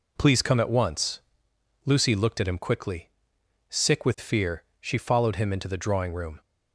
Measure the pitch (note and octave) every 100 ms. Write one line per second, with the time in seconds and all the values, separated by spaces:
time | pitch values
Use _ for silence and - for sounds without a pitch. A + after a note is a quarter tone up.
0 | _ - D3 B2 - B2 A2 A#2+ G2+ D2+
1 | - - _ _ _ _ _ _ - C#3
2 | - G2+ A2 - F#2 F2+ - A#2 - E2+
3 | - _ _ _ _ _ _ - - D3+
4 | C3 - - A2+ F2+ E2 _ _ - A#2
5 | - A#2+ A#2 G#2 G#2 G2 F#2+ F#2 G#2 G2
6 | F2+ E2+ E2 D#2 _ _ _